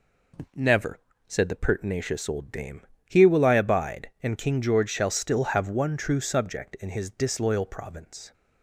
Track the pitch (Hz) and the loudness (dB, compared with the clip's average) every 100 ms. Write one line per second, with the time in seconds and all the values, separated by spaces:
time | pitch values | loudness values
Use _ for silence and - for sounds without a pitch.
0 | _ _ _ - 120 131 131 113 - - | _ _ _ -18 -16 -2 2 2 2 -12
1 | _ _ _ - 87 - - 107 101 90 | _ _ _ -2 0 0 0 0 -2 -6
2 | - 73 - 73 69 - 67 69 _ _ | -4 -6 -4 -6 -8 -12 -12 -14 _ _
3 | _ 180 185 165 131 120 104 98 73 - | _ 8 8 8 6 4 4 0 0 -10
4 | - _ 123 110 143 139 117 110 104 - | -16 _ -6 -4 -2 -2 2 2 2 -2
5 | 98 - - 117 131 104 98 107 151 151 | -2 -2 -2 -2 0 -2 -2 -2 -2 -4
6 | - 143 - 135 104 - - - 95 95 | -2 -2 0 -2 -2 -10 -12 -12 -8 -6
7 | 95 - 131 - 113 107 95 - - 82 | -8 -4 -4 -2 0 0 -2 -8 -12 -14
8 | 82 - - _ _ _ | -16 -20 -20 _ _ _